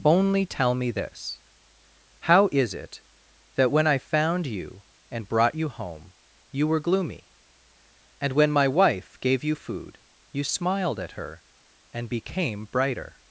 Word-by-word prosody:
Only 195 +5 +4
tell 125 -7 +1
me 125 0 -1
this: 100 -4 -6 0.8
how 190 +4 +7
is 130 -8 +2
it - - -12 0.5
that 130 -2 +4
when 155 +1 +4
I 145 -3 +4
found 160 +4 0
you 100 -3 -8 0.3
and 115 -4 -7
brought 115 +1 +4
you 160 -1 -2
home, 90 - -11 0.4
you 145 +3 +1
were 160 0 +2
gloomy, 175 +2 -1 0.9
and 140 -2 -1
when 150 +1 +5
my 145 -2 +4
wife 135 - +2
gave 130 -1 +1
you 155 0 +1
food 155 - -9 0.3
you 140 - -2
smiled 180 +4 -1
at - - -7
her - - -11 0.5
and 120 -1 -6
became 115 - -3
brighter? 130 +3 -2
140 Hz, 150 wpm, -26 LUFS, 120-160 Hz, 0.9 s, how